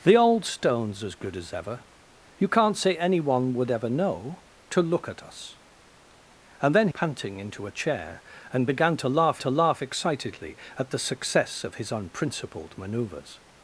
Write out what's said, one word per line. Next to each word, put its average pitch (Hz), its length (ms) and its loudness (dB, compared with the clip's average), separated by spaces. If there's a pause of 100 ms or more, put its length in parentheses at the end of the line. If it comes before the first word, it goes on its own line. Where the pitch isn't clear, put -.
"The 202 140 10
old 233 280 6
stone's 110 580 0
as 95 100 -6
good 95 240 -8
as 85 160 -10
ever. 98 300 -8 (540)
You 196 100 2
can't 214 280 4
say 185 220 2
anyone 143 560 2
would 123 160 0
ever 120 200 0
know, 143 540 -2 (280)
to 180 100 4
look 170 260 -2
at - 160 -12
us." - 380 -18 (1000)
And 147 140 2
then 214 180 6
panting 120 460 -4
into 101 280 -10
a 98 40 -8
chair, 98 520 -6 (280)
and 127 160 2
began 156 300 2
to 131 120 -2
laugh 156 320 2
to 135 120 -2
laugh 151 320 2
excitedly 127 760 -6 (200)
at 131 140 -4
the 135 80 -4
success - 640 -2
of 123 120 -8
his 117 180 -6
unprincipled - 840 -8
manoeuvres. 95 640 -8 (220)